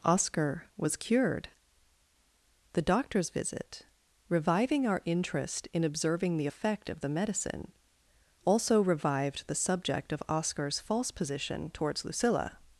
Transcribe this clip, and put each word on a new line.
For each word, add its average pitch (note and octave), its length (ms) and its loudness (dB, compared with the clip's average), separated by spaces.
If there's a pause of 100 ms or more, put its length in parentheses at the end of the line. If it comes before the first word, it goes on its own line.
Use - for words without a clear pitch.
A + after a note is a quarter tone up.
Oscar E3 640 2 (100)
was D#3 180 0
cured. - 540 0 (1200)
The F3 80 2
doctor's F#3 480 2
visit - 560 -6 (440)
reviving F#3+ 580 2
our G3 180 0
interest E3+ 680 -2
in E3+ 100 2
observing E3 540 0
the D3 100 0
effect G#3 440 -2
of - 120 -8
the C#3 80 -4
medicine - 640 -4 (720)
also A3 360 6
revived D3 680 2
the D3+ 80 -4
subject - 580 -2
of D3+ 160 -4
Oscar's D#3 520 -2
false - 320 -2
position D3 580 -4
towards - 340 -2
Lucilla. - 540 0 (220)